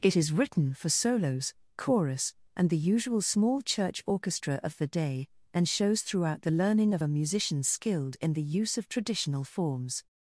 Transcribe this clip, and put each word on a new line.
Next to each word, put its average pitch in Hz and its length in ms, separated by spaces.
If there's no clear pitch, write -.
It 190 160
is 156 140
written 156 420
for - 160
solos, 156 640
chorus, 160 560
and 175 160
the 170 60
usual 214 440
small 233 400
church - 460
orchestra 180 560
of 156 160
the 151 80
day, 143 400
and 175 160
shows 208 320
throughout 165 400
the - 80
learning 208 460
of 156 100
a 151 60
musician 151 560
skilled 139 580
in 160 140
the 151 100
use 185 320
of 226 120
traditional 175 540
forms. 131 600